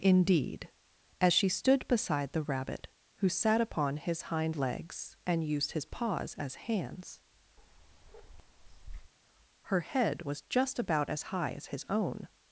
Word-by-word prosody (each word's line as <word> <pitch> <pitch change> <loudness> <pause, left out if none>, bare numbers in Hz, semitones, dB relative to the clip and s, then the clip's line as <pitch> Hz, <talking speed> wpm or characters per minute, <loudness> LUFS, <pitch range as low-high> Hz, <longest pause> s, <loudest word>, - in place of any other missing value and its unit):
Indeed, 185 -6 +4 0.5
as 180 -1 +6
she 195 - +6
stood 260 +8 +3
beside 145 - +1
the 160 - +1
rabbit, 135 -3 -4 0.3
who 195 -2 +3
sat 220 +6 +4
upon 145 -10 0
his 165 +2 -3
hind 160 -1 -1
legs 135 +3 -4
and 170 -2 +2
used 150 -1 0
his 155 -4 -2
paws 230 -7 -3
as 135 -2 -5
hands, 190 -4 -5 2.4
her 190 -4 +1
head 205 +1 0
was 145 0 -4
just 260 +1 +1
about 155 -10 +1
as 150 - -2
high 180 -5 -2
as 145 - -10
his 140 0 -7
own. 215 +2 -1
170 Hz, 140 wpm, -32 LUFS, 150-200 Hz, 2.4 s, as